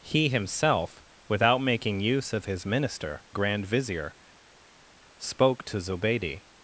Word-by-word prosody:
He 155 -1 +3
himself, 120 -8 +1 0.2
without 115 +4 +5
making 115 -6 0
use 125 +5 0
of 110 -3 -2
his 95 -2 -5
minister, 125 +6 -3
grand 100 0 -1
vizier, 110 -5 -2 1.0
spoke 130 -1 +2
to 105 - -4
Zobeide. 95 -2 -2
110 Hz, 120 wpm, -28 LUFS, 100-125 Hz, 1.0 s, without